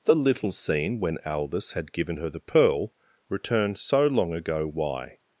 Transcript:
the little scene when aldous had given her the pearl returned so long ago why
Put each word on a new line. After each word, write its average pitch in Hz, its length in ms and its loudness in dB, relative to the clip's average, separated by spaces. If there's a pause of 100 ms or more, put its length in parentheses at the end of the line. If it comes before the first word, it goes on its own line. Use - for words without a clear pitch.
the 165 100 8
little 135 360 2
scene 87 480 -2
when 82 260 0
aldous 76 480 -4
had 82 180 -6
given 82 260 -4
her 80 120 -4
the 78 100 -8
pearl 101 520 2 (380)
returned 104 480 0
so 143 300 2
long 104 260 2
ago 80 340 -2
why 71 500 -4 (240)